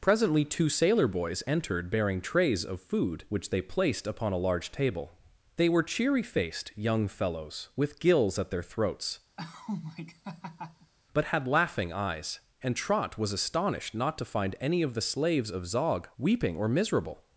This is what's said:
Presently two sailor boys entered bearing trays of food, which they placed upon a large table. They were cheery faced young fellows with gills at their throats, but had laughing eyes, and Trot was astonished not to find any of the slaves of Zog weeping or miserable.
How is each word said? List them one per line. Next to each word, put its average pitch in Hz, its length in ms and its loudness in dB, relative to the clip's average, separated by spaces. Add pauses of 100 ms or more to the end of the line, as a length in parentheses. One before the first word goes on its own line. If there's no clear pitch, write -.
Presently 185 440 4
two 156 220 2
sailor 165 440 4
boys 87 360 -2
entered 95 460 0
bearing 101 300 2
trays 151 420 2
of 92 160 -6
food, 113 480 -2
which 101 220 -2
they 95 120 2
placed 170 460 -2
upon 107 240 -2
a 92 60 0
large 90 340 0
table. 95 400 -2 (460)
They 170 100 4
were 170 160 4
cheery 254 400 0
faced - 540 -4
young 110 320 2
fellows 82 640 -6
with 143 240 -2
gills 135 400 4
at 95 100 -2
their 87 140 -2
throats, - 560 -4 (1900)
but 151 120 2
had 143 200 -2
laughing 127 460 2
eyes, 87 480 -4 (220)
and 123 140 0
Trot 202 400 0
was 104 160 0
astonished 160 600 -2
not 131 240 -2
to 147 60 -4
find 98 360 -2
any 165 220 2
of 127 140 0
the 110 60 0
slaves 143 500 0
of 90 160 -4
Zog 113 400 0 (100)
weeping 131 380 2
or 104 120 0
miserable. 120 560 0 (140)